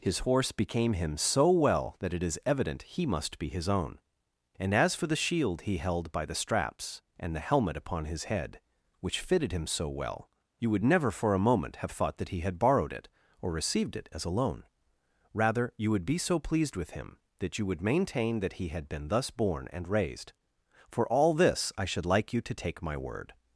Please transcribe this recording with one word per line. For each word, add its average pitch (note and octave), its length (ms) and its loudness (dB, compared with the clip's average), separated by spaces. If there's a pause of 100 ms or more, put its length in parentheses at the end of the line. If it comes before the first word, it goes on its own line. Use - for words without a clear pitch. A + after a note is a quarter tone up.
His F#2 180 0
horse C3 320 2
became A#2 420 0
him E2 220 0
so C#3+ 360 4
well A2 480 4
that F2+ 140 -2
it F2 100 -2
is E2 200 -2
evident G2+ 540 -2
he F3+ 80 0
must E2 320 -2
be D2+ 120 -4
his E2+ 200 -4
own, D#2+ 300 0 (600)
and G2 140 0
as D3 220 4
for - 100 -2
the D#3 100 0
shield C3+ 460 0
he G2+ 160 -2
held E2+ 340 -2
by D#2 140 -2
the D#2+ 100 -8
straps - 680 -4 (160)
and E2 160 -4
the D#2 120 -6
helmet G#2 300 2
upon D#2+ 280 -4
his D#2 180 -6
head, D#2+ 360 -4 (400)
which - 200 -4
fitted D#3+ 320 0
him E2 160 -2
so - 200 -2
well, C2 400 -6 (300)
you A#2 140 0
would G2+ 120 4
never C#3 300 4
for G#2 220 2
a F#2+ 120 4
moment G2+ 320 2
have - 140 -6
thought D#2+ 240 -2
that - 140 -6
he F2+ 100 -4
had F2+ 180 -4
borrowed A2+ 360 4
it - 160 -12 (320)
or F2+ 100 -2
received D#2+ 420 -2
it - 200 -10
as D#2+ 100 -8
a E2+ 60 -4
loan; F#2 340 -2 (680)
rather, A2+ 440 2
you G#2+ 140 2
would G2 140 2
be D3+ 140 0
so F3 200 0
pleased D#3 380 0
with E2+ 140 -4
him - 280 -12 (200)
that F2+ 180 -4
you A2 80 0
would F#2 160 0
maintain A#2 600 0
that F2+ 200 -4
he F2+ 60 -2
had D2+ 220 -6
been D2+ 200 -6
thus A#2 220 0
born E2 420 0
and F2 160 -8
raised: F2+ 440 -2 (580)
for - 180 0
all D3 240 4
this D3+ 420 2
I F#2+ 120 -2
should E2+ 180 -4
like G2 300 2
you A#2 80 2
to - 100 -8
take - 300 -6
my D2+ 160 -4
word. A1+ 340 -8 (220)